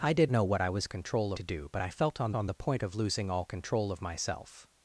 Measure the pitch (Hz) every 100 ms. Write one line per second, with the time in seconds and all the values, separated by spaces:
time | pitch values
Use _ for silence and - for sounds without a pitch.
0 | 151 156 151 123 95 98 92 98 - 92
1 | 87 117 104 92 90 82 71 98 92 -
2 | 151 - 113 120 98 92 - 131 101 107
3 | 107 - 98 90 90 92 - 117 104 90
4 | 90 82 - - - - - _